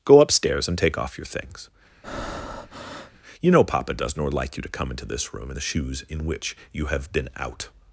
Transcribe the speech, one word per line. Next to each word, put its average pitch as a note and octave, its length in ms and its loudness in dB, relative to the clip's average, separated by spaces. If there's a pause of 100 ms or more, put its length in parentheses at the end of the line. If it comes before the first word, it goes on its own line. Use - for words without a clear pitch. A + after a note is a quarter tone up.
"Go C#3+ 180 12
upstairs C#2+ 460 2
and F2 100 -2
take E2 200 2
off - 200 -8
your - 80 -12
things. - 440 -14 (1700)
You F3 80 8
know E3 140 8
papa - 280 -2
does - 240 -4
nor D2 140 0
like C2 260 -4
you - 60 -8
to - 60 -10
come - 220 -6
into B1 140 -10
this - 300 -8
room A#1 160 -12
in C#2 80 -10
the C#2 40 -8
shoes C2 480 -4
in D#2 180 -6
which - 300 -6 (160)
you C#2+ 140 -4
have C#2 260 -6
been C2+ 240 -4
out." - 340 -10 (220)